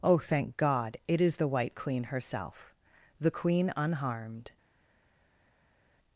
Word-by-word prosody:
Oh, 180 -1 +7
thank 140 -6 -2
God, 125 -6 +1
it 170 +1 +2
is 175 -4 +5
the 160 -3 +2
White 130 -3 -1
Queen 125 -3 -3
herself, 130 0 -3 0.5
the 165 - +4
Queen 175 +2 +1
unharmed! 125 -7 -4
140 Hz, 115 wpm, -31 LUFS, 120-165 Hz, 0.5 s, Oh